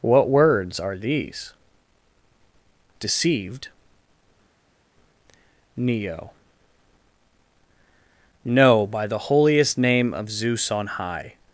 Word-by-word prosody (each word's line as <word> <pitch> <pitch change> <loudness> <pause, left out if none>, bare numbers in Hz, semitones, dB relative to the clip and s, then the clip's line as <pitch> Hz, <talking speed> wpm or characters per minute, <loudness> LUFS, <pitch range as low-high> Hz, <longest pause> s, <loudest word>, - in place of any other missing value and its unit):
What 125 +3 +4
words 135 - +3
are 95 0 -6
these? 135 +9 -6 1.5
deceived? 130 - -2 2.1
Neo. 110 -9 -5 2.1
No, 120 -4 +5
by 105 +1 -5
the 110 +1 -5
holiest 150 +2 +3
name 125 -1 +2
of 105 0 -9
Zeus 115 +1 -2
on 105 -1 -4
high 90 -3 -9
115 Hz, 80 wpm, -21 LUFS, 105-135 Hz, 2.1 s, No